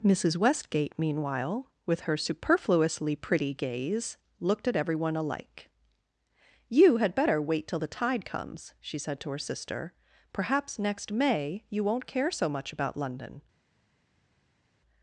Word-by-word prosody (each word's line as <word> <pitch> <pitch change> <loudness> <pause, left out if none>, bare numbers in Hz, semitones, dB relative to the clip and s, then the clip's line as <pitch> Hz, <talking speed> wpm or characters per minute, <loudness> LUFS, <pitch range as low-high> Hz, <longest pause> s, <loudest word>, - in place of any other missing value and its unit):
Missus 185 -5 +5
Westgate 195 - +2
meanwhile, 155 - -2 0.2
with 170 -2 +1
her 155 -3 0
superfluously 160 - +2
pretty 145 -2 0
gaze, 140 - -3 0.2
looked 205 +6 0
at 245 - +2
everyone 160 +1 0
alike. 155 -2 -6 1.0
"You 315 +2 +9
had 210 -6 +2
better 270 - +3
wait 155 +1 -1
till 170 - -2
the 155 -2 -4
tide 240 -4 0
comes," - - -9
she 150 - -7
said 145 -1 -5
to 150 - -7
her 140 - -4
sister. - - -6 0.4
"Perhaps 280 -3 -1
next 205 0 -2
May 215 - +1
you 210 0 -1
won't 230 +5 0
care 275 +6 0
so - - 0
much 140 -2 -5
about 140 -2 -3
London. 130 -1 -7
165 Hz, 140 wpm, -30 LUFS, 150-220 Hz, 1.0 s, You